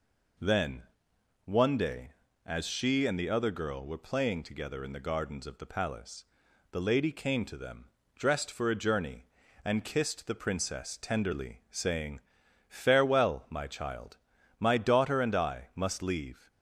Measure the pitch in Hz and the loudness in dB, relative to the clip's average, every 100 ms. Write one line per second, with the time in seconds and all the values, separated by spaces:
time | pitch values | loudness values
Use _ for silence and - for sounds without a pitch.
0 | _ _ _ _ 90 104 76 65 - _ | _ _ _ _ 2 4 2 -4 -14 _
1 | _ _ _ _ - 104 131 135 82 64 | _ _ _ _ 0 4 4 4 0 -2
2 | 64 _ _ _ - 85 - - 127 135 | -12 _ _ _ -6 -4 -4 -2 0 2
3 | 135 90 87 113 117 85 78 67 69 78 | 2 0 0 0 0 -2 -4 -4 -8 -10
4 | - 131 131 87 73 71 71 65 67 69 | -4 -2 0 -2 -6 -8 -6 -6 -8 -8
5 | 69 80 73 71 71 - - - 87 58 | -2 -2 -2 -8 -10 -12 -8 -4 -4 -6
6 | 57 - _ _ _ _ _ 90 92 127 | -14 -18 _ _ _ _ _ -4 2 2
7 | 151 147 135 131 101 69 64 58 62 _ | 2 -4 -2 -2 -2 -8 -12 -14 -18 _
8 | _ _ 131 147 - - 117 110 107 107 | _ _ 0 0 -4 -2 0 2 2 2
9 | 76 60 - _ _ - - 107 - 151 | 0 -8 -18 _ _ -8 -2 -2 0 0
10 | 156 - - 110 - 90 - 67 - - | 0 -4 -6 -4 -2 -2 -4 -6 -8 -12
11 | - 110 98 73 65 55 _ - 92 82 | -2 0 2 0 -4 -10 _ -2 0 0
12 | 76 71 _ _ _ _ _ - - 135 | -4 -8 _ _ _ _ _ 0 6 6
13 | 139 135 113 69 - 76 73 - 71 60 | 8 6 4 2 -6 -8 -6 -6 -6 -6
14 | 60 - _ _ _ _ 110 120 110 123 | -12 -20 _ _ _ _ 2 4 6 6
15 | 135 135 120 101 78 64 62 - 92 - | 6 0 2 2 0 -4 -12 -4 -2 0
16 | 92 87 67 64 _ _ | -2 -2 -4 -14 _ _